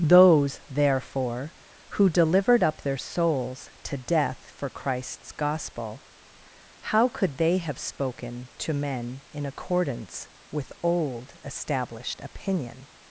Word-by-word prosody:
Those, 160 -4 +8
therefore, 135 -1 0 0.4
who 200 -2 +5
delivered 185 +8 +5
up 155 - +1
their 135 -1 -1
souls 130 -5 -1
to 140 - -4
death 130 0 0
for 140 - -4
Christ's 130 -1 -5
gospel, 145 -7 -4 0.7
how 220 +3 +4
could 190 - -2
they 165 +4 +3
have 155 -7 -5
spoken 125 -2 -5
to 160 - -2
men 135 -3 -3
in 145 -1 -5
accordance 140 - -3 0.2
with 150 -2 -5
old 150 -8 -1
established 130 -4 -4
opinion? 135 -9 -5
140 Hz, 115 wpm, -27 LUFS, 130-165 Hz, 0.7 s, Those